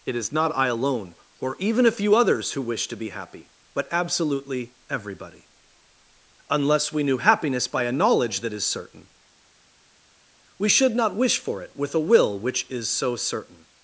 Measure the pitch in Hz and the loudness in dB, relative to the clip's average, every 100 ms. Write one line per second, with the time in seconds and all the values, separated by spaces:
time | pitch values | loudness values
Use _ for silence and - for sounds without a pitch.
0 | - 120 107 156 160 - 131 117 135 127 | -4 -4 -2 0 0 2 0 2 0 -2
1 | 92 - _ _ 131 - 202 226 240 220 | -4 -14 _ _ -8 -2 0 4 4 4
2 | 208 214 208 127 101 139 117 110 - 107 | 4 4 4 2 -2 -4 -4 -4 -6 -6
3 | 107 101 92 87 - _ _ 139 135 170 | -8 -8 -12 -14 -20 _ _ -6 -2 -2
4 | 175 - 156 139 139 131 120 _ _ 135 | -2 -2 0 -2 -4 -6 -8 _ _ -8
5 | 101 92 90 80 _ _ _ _ _ _ | -6 -10 -12 -16 _ _ _ _ _ _
6 | _ _ _ _ - 147 143 151 - 151 | _ _ _ _ -4 0 2 2 0 -2
7 | 143 127 180 240 151 127 - 131 120 135 | 0 2 4 2 0 -2 -2 -2 -2 2
8 | 214 202 120 - 113 104 - 101 90 87 | 2 4 0 -2 -6 -4 -4 -6 -10 -20
9 | 80 _ _ _ _ _ _ _ _ _ | -20 _ _ _ _ _ _ _ _ _
10 | _ _ _ _ _ _ - - 262 220 | _ _ _ _ _ _ 2 4 4 2
11 | 220 190 262 - - 101 87 - 139 165 | 0 2 0 0 -4 -6 -8 -6 -2 -2
12 | 156 220 123 101 113 127 - 127 110 - | 6 6 6 0 -2 -4 -6 -6 -4 -2
13 | 131 120 - 113 - 90 - _ | -2 -2 -4 -6 -8 -20 -20 _